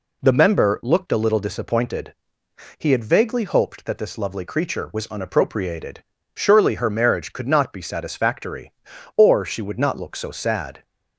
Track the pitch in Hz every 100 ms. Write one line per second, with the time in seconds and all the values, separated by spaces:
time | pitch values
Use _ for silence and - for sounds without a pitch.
0 | _ _ 131 123 180 175 104 101 120 180
1 | - 113 110 107 98 - - 120 123 85
2 | - _ _ _ _ _ - - 156 127
3 | 110 175 226 247 196 135 101 - - 107
4 | 104 - 101 95 90 151 175 104 80 107
5 | - 104 92 147 131 113 92 82 71 -
6 | _ _ _ - - 214 175 101 117 104
7 | 120 92 - - 120 151 139 95 - 85
8 | 80 - 113 123 95 69 62 _ - -
9 | - - 214 117 92 - 101 98 139 -
10 | 87 - 76 - 117 107 71 - _ _
11 | _